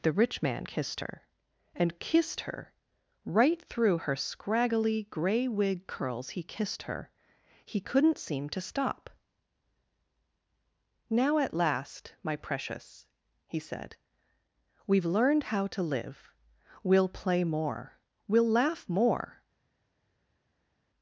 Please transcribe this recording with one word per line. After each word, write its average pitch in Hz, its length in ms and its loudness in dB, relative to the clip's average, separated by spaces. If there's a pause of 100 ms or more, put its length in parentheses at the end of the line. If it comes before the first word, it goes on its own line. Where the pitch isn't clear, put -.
The 160 80 2
Rich 202 300 2
Man 123 240 -2
kissed - 380 -6
her. - 280 -10 (480)
And 175 260 0
kissed - 420 0
her! - 320 -10 (500)
Right 247 380 2
through 202 380 0
her 143 160 -2
scraggly 220 920 -2
gray 214 380 0
wig 196 400 0
curls 127 420 -4
he 165 140 -6
kissed - 400 -6
her! - 260 -8 (540)
He - 160 -4
couldn't 285 380 4
seem 143 320 -6
to 190 100 -6
stop! - 500 -6 (2000)
"Now, 269 280 2
at 294 160 0
last, 147 680 -2
my 156 140 -4
Precious," - 720 -8 (380)
he 156 140 -4
said. - 360 -10 (920)
"We've 196 200 2
learned 254 380 4
how 196 240 -2
to - 140 -4
live! 143 480 -4 (540)
We'll 190 240 6
play 180 360 0
more! 156 500 -2 (340)
We'll 233 200 6
laugh 262 420 2
more!" 185 520 0 (1600)